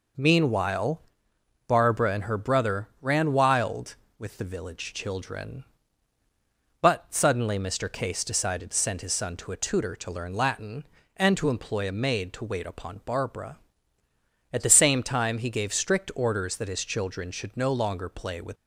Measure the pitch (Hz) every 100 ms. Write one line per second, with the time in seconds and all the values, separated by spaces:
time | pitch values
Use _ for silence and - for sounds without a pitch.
0 | _ - 143 170 151 104 95 95 113 160
1 | _ _ _ _ _ _ - 117 117 113
2 | 113 104 101 110 104 135 113 98 110 _
3 | 135 147 156 135 135 131 104 110 123 -
4 | _ _ 110 - 95 90 90 82 - -
5 | 104 95 85 98 107 131 - _ _ _
6 | _ _ _ _ _ _ _ _ 170 151
7 | - - 156 123 113 101 95 - 95 -
8 | 95 90 - 104 101 90 92 - - 95
9 | 92 - 95 87 - 90 - 196 92 87
10 | - 87 87 98 131 - 107 123 - _
11 | _ - 190 190 151 117 - 107 98 98
12 | 135 113 90 - 110 95 85 - 85 101
13 | - 127 127 - 98 156 _ _ _ _
14 | _ _ _ _ _ 123 120 - 151 131
15 | - 127 113 117 123 110 101 - - 190
16 | - - 120 104 92 - 101 92 - 113
17 | 95 95 87 - 98 120 131 131 107 92
18 | 90 - 95 85 92 -